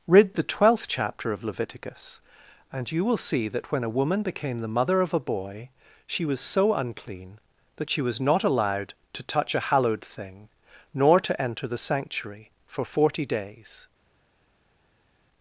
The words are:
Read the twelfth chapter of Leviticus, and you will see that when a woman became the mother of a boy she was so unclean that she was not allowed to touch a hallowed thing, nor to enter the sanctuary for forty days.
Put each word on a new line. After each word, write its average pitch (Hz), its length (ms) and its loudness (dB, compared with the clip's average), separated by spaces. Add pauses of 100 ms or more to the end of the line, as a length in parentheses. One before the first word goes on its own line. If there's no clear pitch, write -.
Read 190 260 8
the 175 100 0
twelfth - 440 4
chapter - 440 -2
of 104 120 -4
Leviticus, - 760 -6 (540)
and 127 180 -6
you 165 140 0
will 233 120 2
see 117 300 0
that 110 240 -4
when 135 120 0
a 113 60 -2
woman 143 340 0
became 135 380 -4
the 113 60 -4
mother 127 320 2
of 185 140 0
a 170 60 0
boy 104 500 -4 (380)
she - 180 -4
was 139 160 -2
so 208 320 2
unclean 104 640 -6 (380)
that 151 140 -6
she - 120 0
was 120 180 -2
not 143 240 2
allowed 104 500 0 (200)
to - 100 -8
touch - 300 -2
a 123 140 -2
hallowed 120 340 2
thing, 98 460 -14 (460)
nor 147 260 6
to - 200 -2
enter 120 280 -4
the 117 100 -4
sanctuary 110 760 -6 (160)
for - 160 -6
forty 151 440 0
days. 110 640 -8 (1500)